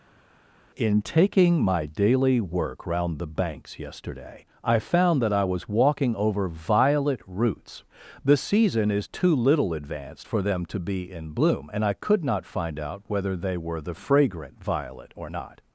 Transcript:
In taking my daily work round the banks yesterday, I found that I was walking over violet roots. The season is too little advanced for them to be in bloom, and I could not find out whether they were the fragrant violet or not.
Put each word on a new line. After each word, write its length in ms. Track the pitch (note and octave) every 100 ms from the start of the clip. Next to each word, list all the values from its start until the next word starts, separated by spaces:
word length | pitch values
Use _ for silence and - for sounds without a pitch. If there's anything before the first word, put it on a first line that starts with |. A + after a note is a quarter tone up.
| _ _ _ _ _ _ _ -
In 280 | A2+ G#2
taking 580 | - D#3 G3 - F3 E3+
my 240 | G2 F2 D#2
daily 540 | D2+ G2+ C3 C3 B2+
work 480 | F#2 F2 D2+ C2 E2
round 320 | E2+ F2 D2+
the 80 | D#2+
banks 500 | D#2 F2 C#2 - -
yesterday, 720 | D2 - - C2+ B1+ - _ _
I 160 | B2 A2+
found 420 | - F3 F3+ D#3
that 100 | A2+
I 120 | G2+
was 260 | F#2+ F#2 -
walking 460 | G#2 C3+ D3 B2+ G2
over 320 | G#2+ G2+ F#2
violet 720 | E2 D#2+ G#2+ C3+ D3 C#3+ C3+ -
roots. 560 | F#2 A#2 - - - _ - - - C3
The 120 | C#3+
season 520 | - G#3+ A3 A2+ G#2+
is 180 | G#2 -
too 280 | - F3+ C#3+
little 380 | B2 D#3 G2
advanced 540 | D#2+ C#2+ D2+ C#2 D#2+
for 160 | - A2
them 240 | G2 F2+ F2
to 120 | G2+
be 320 | F2 F#2+ F2+
in 200 | F2 D#2+
bloom, 380 | F2 E3 F#2+ D2
and 120 | G#2
I 80 | G#2+
could 300 | G2+ - G3+
not 220 | D3 G2+
find 340 | - G2+ E2 D#2
out 240 | D2+ G2 -
whether 260 | G2+ F#2+
they 220 | F#2 F#2+ F2+
were 240 | E2 E2
the 140 | D#2
fragrant 680 | E2 - C#3+ C3+ F2 C#2 -
violet 500 | - E2 C2+ B1+ B1
or 160 | - D#2
not. 340 | E2+ - - _